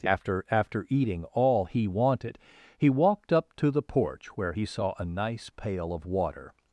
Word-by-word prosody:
After 95 0 0
after 110 0 0
eating 115 -12 0
all 125 0 +3
he 110 +5 -1
wanted 115 +4 0 0.4
he 145 - +5
walked 185 +10 +3
up 165 -1 +3
to 150 - +3
the 145 0 +1
porch - - -2
where 85 - -3
he 105 +4 -3
saw 95 -2 -3
a - - -6
nice 105 +7 -5
pail 90 -5 -5
of 85 +1 -8
water. 95 +1 -3
110 Hz, 180 wpm, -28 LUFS, 95-130 Hz, 0.4 s, he